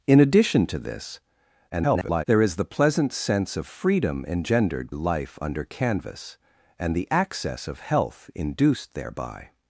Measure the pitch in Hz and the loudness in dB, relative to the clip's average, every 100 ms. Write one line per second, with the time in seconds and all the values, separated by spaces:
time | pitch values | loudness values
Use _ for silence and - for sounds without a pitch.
0 | - 135 143 190 226 123 85 71 57 55 | 8 8 8 6 4 2 2 -2 -8 -10
1 | - - _ _ _ _ _ 85 107 92 | -14 -18 _ _ _ _ _ -2 0 0
2 | - 85 78 107 107 85 90 - 147 151 | 0 -2 2 2 2 0 -6 2 2 2
3 | 139 - - 101 92 - 78 - 185 196 | -2 -4 -2 0 0 -6 -10 -4 0 2
4 | 107 69 65 87 80 117 98 65 64 71 | 0 -4 -4 -4 0 2 2 -2 -8 -4
5 | 85 80 67 - 76 73 73 - 123 98 | -2 -2 -6 -8 -6 -6 -8 -4 -2 -2
6 | 55 - - - _ _ _ _ 85 82 | -6 -14 -18 -20 _ _ _ _ -2 -2
7 | - 165 190 - 73 62 - 69 - 151 | 0 -2 -2 -6 -8 -8 -10 -12 -2 0
8 | 67 - - - 76 69 147 127 - - | 0 -8 -16 -6 -6 2 2 2 -6 -10
9 | 60 57 60 50 - _ | -10 -10 -10 -12 -20 _